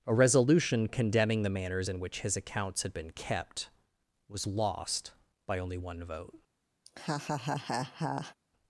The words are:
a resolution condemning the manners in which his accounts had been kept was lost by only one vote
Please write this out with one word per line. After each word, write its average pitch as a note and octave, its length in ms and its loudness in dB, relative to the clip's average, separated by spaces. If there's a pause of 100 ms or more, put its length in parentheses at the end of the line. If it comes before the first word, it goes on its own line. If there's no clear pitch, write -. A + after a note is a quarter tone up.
a A#2+ 60 2
resolution B2 720 6
condemning A2 560 4
the G2+ 60 2
manners F#2 400 -2
in F#2 120 -4
which F2+ 220 -8
his G2+ 140 -2
accounts G2 480 -4
had F#2+ 100 -6
been E2 160 -8
kept - 600 -6 (580)
was G#2 180 -8
lost G2 640 -4 (340)
by G2 120 -2
only F2+ 200 -6
one F2 280 -8
vote E2 340 -10 (2250)